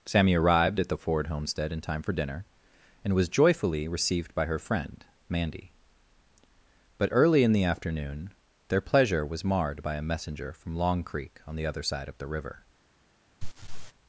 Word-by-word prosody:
Sammy 95 -3 +5
arrived 85 +3 +5
at - - 0
the - - -1
Ford 80 -2 -2
homestead 75 -1 -3
in 80 - -5
time 75 -1 -5
for - - -3
dinner, 75 +5 -5 0.6
and 100 - 0
was 95 -2 +2
joyfully 135 - +4
received 85 -1 -1
by 80 - 0
her 80 -1 -3
friend, - - -5 0.2
Mandy. 85 -3 -4 1.3
But - - +1
early 160 -5 +7
in 115 -2 +5
the 100 -3 +4
afternoon, 80 0 -4 0.4
their 95 +1 +2
pleasure 95 - +3
was 80 +3 -7
marred 85 -7 -1
by 75 +1 -4
a 75 - -5
messenger 80 -2 -6
from 80 - -10
Long 90 0 0
Creek - - -9
on 80 +1 -10
the 80 0 -4
other 75 - -4
side 70 0 -3
of 70 - -14
the 70 - -9
river. 80 +1 -8
80 Hz, 170 wpm, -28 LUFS, 75-95 Hz, 1.3 s, early